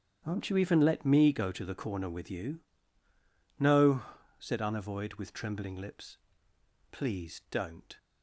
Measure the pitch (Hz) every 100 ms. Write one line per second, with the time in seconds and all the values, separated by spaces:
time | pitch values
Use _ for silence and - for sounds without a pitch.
0 | _ _ 156 190 - 190 185 165 151 -
1 | 135 143 151 143 95 - 90 92 110 98
2 | 92 85 85 90 110 165 _ _ _ _
3 | _ _ _ _ _ _ 143 143 143 131
4 | - - _ _ - 113 107 107 101 101
5 | 107 - 98 - 107 104 98 92 98 -
6 | - - _ _ _ _ _ _ _ -
7 | 139 92 85 - _ 120 87 82 _ -
8 | _ _